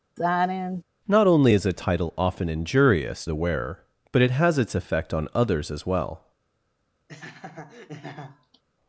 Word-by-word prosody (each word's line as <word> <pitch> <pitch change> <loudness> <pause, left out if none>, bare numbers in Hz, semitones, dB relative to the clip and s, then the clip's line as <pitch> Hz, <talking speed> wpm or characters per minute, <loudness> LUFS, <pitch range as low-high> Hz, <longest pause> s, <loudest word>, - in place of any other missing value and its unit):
Not 210 0 +5
only 140 -10 +6
is 100 -2 +3
a 95 - +2
title 85 -1 -3
often 90 0 -2
injurious 85 - +1
the 80 - -4
wearer, 85 +2 -4 0.3
but 125 - +4
it 125 - +3
has 165 +4 +2
its 120 -6 -1
effect - - -4
on 80 -2 -3
others 120 -11 0
as 75 -1 -9
well. 90 -1 -4
95 Hz, 120 wpm, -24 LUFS, 85-130 Hz, 0.3 s, only